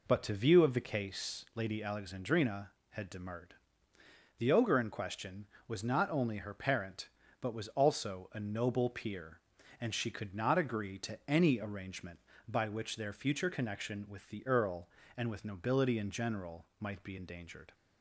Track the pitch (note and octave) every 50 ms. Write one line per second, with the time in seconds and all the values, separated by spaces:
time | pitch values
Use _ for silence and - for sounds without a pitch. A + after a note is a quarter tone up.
0 | _ - B2 - - - G#2+ F#2+ A2+ C#3+ E3+ F3+ D#3+ C#3+ B2 B2 - - - G#2+
1 | G2+ G2 F#2 - - - - - - - _ A2+ A2+ A2 G#2+ G#2+ G#2 G#2 G#2 G#2
2 | G2 F2+ G2 F#2+ F#2+ F#2 D3+ F3 D3 A#2 G2+ G2+ G2+ G2+ _ _ _ _ - -
3 | G#2 F#2+ - F2+ F2+ F#2 F2 E2+ E2 _ - _ _ _ _ _ _ _ _ _
4 | - - - - _ _ _ _ A#2 B2 D3+ A3 B3+ A3 D3+ B2+ A#2 G#2+ - -
5 | F#2+ F2+ - - - F#2+ F#2 G2+ G#2 _ - - _ - A2+ G2+ G#2+ A#2+ B2+ D3+
6 | G3 - E3 C#3+ B2 A#2 G#2+ G2+ G2 G#2 G2+ _ - C3+ C#3 A#2 F#2+ F#2+ F#2 -
7 | - - _ _ _ - _ _ - B2 A2 A#2 G2+ A2 - C#3 C3+ D3+ D3 -
8 | - G#2+ F#2+ F#2 F#2+ - - G#2+ G#2 G#2 G#2 A2+ A#2+ B2+ A#2 B2+ B2 B2 - -
9 | - A2+ G2 F2+ D#2+ D#2+ E2+ - _ _ _ _ - - - _ A#2+ A2+ G#2 -
10 | - A#2 - - A2 G2 F#2 G#2 A2 A#2+ D#3 F3+ D#3+ A#2+ A#2 G#2+ G#2 F#2+ G2 F#2+
11 | - - G#2+ - _ - C#3+ E3 F3+ D#3+ C3 G#2 A2 G#2 G2+ G2 F#2 F#2+ F2+ -
12 | - F2 E2+ - _ _ - - _ - G#2+ A#2+ A2 G#2+ G2+ A2 A2+ - - -
13 | A2 G#2 G2+ - - C3 D3 - - F3+ - - B2+ A2 G2+ - - - G#2+ G2+
14 | G2+ G#2 G2+ F#2+ - - - G#2 - C3 C3 B2 A2 G2 F2 E2+ F2+ _ _ -
15 | - - - - A#2 A#2 G#2+ F#2+ - G#2+ G2+ F2+ F2 A#2+ C3 C3+ C3+ B2+ A#2+ A2
16 | G#2 G2+ G2+ - A#2 A#2 A2 G2+ F2+ E2+ E2 E2+ - _ _ _ G#2 G2+ G2+ -
17 | _ G2+ F#2+ F#2+ F#2 E2 F2+ F2 E2+ E2 - D2 D#2 - - _ _ _ _ _